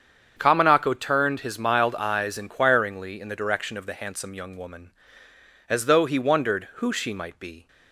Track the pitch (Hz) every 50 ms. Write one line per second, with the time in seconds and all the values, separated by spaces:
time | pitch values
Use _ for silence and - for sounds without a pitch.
0 | _ _ _ _ _ _ _ _ - 143 160 165 165 160 151 143 - 139 127 -
1 | - - 139 139 139 143 139 131 - 120 107 107 113 117 117 120 117 120 113 -
2 | 107 107 104 104 104 104 101 110 104 101 - - 131 131 127 120 110 101 98 95
3 | 95 95 98 104 101 107 104 101 104 104 104 101 - - 113 101 95 98 92 -
4 | 107 101 92 - - 98 98 95 90 92 92 92 90 87 87 85 87 92 _ _
5 | _ _ - - - - - - _ _ _ _ _ _ 117 120 113 131 151 165
6 | 165 127 147 135 120 135 156 156 131 117 101 95 - - - - 240 247 233 -
7 | - 120 104 95 85 85 - _ 87 85 82 82 _ _ _ _ _ _